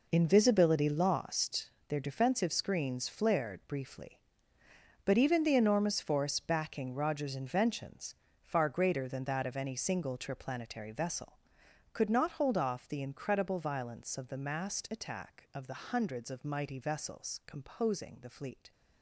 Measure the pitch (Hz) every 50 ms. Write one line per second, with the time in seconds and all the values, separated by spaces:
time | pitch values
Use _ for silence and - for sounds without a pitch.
0 | _ _ - 170 170 151 190 214 208 247 220 196 175 160 160 147 147 147 147 151
1 | 180 196 165 127 - - - - - - - - - - _ _ _ _ 151 147
2 | 135 143 - - 233 254 262 - 190 160 - - - - 196 170 143 131 127 127
3 | - - - - 214 226 208 147 123 107 95 - _ - 143 139 131 - - -
4 | - - - _ _ _ _ _ _ _ _ _ _ - - - - - _ _
5 | _ - 196 226 262 294 339 330 311 311 277 254 220 208 208 202 208 208 202 -
6 | - - 151 143 139 143 - - _ - 165 160 156 - - - 131 127 123 135
7 | 147 156 151 143 147 139 135 135 135 127 - 185 220 233 - - - - - -
8 | - - - _ _ _ _ _ _ _ - 170 156 151 - 180 185 185 170 139
9 | 131 127 135 131 131 139 135 131 131 127 123 139 135 139 127 - - - 185 180
10 | 156 - 127 - - - 131 - - - 131 120 117 - - 113 107 107 110 127
11 | 160 175 - - - - - _ _ _ _ _ - - - _ _ _ _ -
12 | 220 190 220 240 294 349 - - 294 269 220 180 143 127 123 123 - _ 156 143
13 | 139 135 139 - - - 208 196 190 180 190 175 156 151 143 135 120 120 117 -
14 | - - - - 131 120 135 135 139 143 147 160 185 202 - - - - 226 220
15 | - - 120 98 - - _ - _ _ _ 143 131 131 127 - - - - 240
16 | 226 175 - - 117 - 135 123 - 147 147 143 147 143 139 131 - 147 156 151
17 | - - - - - - - - _ - - 143 - - - - 233 226 202 -
18 | - - 107 117 127 120 - - 143 131 - _ _ - _ _ _ _ _ _